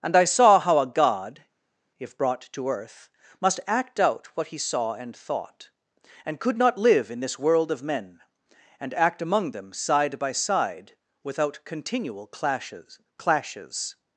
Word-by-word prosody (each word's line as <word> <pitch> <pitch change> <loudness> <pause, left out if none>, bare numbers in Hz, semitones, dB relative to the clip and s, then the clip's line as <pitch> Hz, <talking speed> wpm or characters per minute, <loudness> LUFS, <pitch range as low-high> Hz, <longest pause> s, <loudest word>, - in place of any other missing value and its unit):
And - - -1
I 180 - +10
saw 195 +3 +8
how 175 -4 +4
a 135 - +1
god, 125 - +1 0.6
if - - -13
brought 130 -2 -1
to 135 -1 -6
earth, 135 - -7 0.3
Must 190 0 +2
act 250 +5 -2
out - - +2
what 160 -1 -3
he 160 - -12
saw 115 -5 -2
and 125 -1 -12
thought, - - -8 0.6
And 155 -1 -7
could 245 -1 -1
not 250 -3 +3
live 235 +4 +5
in 120 +1 -9
this 130 0 -5
world 160 +3 +2
of 150 -5 -4
men 100 - -6 0.6
And - - -9
act 170 +1 +2
among 190 +4 0
them 95 0 -13
side 145 +3 0
by 135 -1 -3
side - - -1 0.3
Without 145 +1 -3
continual 160 - -7
clashes - - -6 0.2
clashes. - - -2
155 Hz, 160 wpm, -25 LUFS, 130-185 Hz, 0.6 s, I